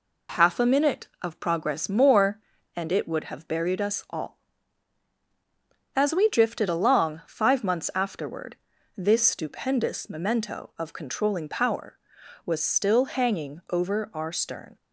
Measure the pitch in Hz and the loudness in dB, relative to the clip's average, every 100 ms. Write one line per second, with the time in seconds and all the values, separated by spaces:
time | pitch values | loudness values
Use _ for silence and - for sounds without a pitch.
0 | _ _ - - 175 - 240 269 302 - | _ _ -12 4 4 4 2 4 2 0
1 | - _ 175 - 170 165 156 143 - 202 | -12 _ -8 -4 -2 -2 -2 -4 -2 4
2 | 277 220 196 208 _ _ _ - 160 185 | 6 6 4 -2 _ _ _ -8 -2 -2
3 | - 160 156 143 - 160 175 185 202 - | 0 -4 -4 -12 -4 -2 -2 -2 -2 -6
4 | - 160 120 _ _ _ _ _ _ _ | -8 -8 -8 _ _ _ _ _ _ _
5 | _ _ _ _ _ _ _ _ _ - | _ _ _ _ _ _ _ _ _ 0
6 | 285 330 427 247 220 - 190 170 220 247 | 0 4 2 4 2 2 -2 2 4 4
7 | 160 156 - - 220 269 202 175 - 185 | 2 -4 -16 0 2 2 0 -2 -4 -4
8 | 196 - 143 - - - _ _ _ - | -6 -6 -8 -8 -12 -16 _ _ _ -4
9 | 180 226 - - 151 - 254 269 143 - | 0 2 2 -2 -8 -6 -2 0 -2 -6
10 | - 160 185 233 214 95 - - 160 - | -10 -6 -2 -2 -2 -10 -12 -10 -8 -8
11 | 135 - 208 190 151 - - 175 - _ | -10 -2 -2 -2 -6 -2 -2 -2 -8 _
12 | _ - - - - 160 - - 196 226 | _ -20 -20 -12 -4 -4 0 0 4 2
13 | 262 - 247 190 143 156 - 175 180 208 | 2 0 0 0 -4 -12 -4 -2 0 -2
14 | 214 160 156 - - 101 - - _ | -4 -6 -6 -6 -6 -8 -14 -20 _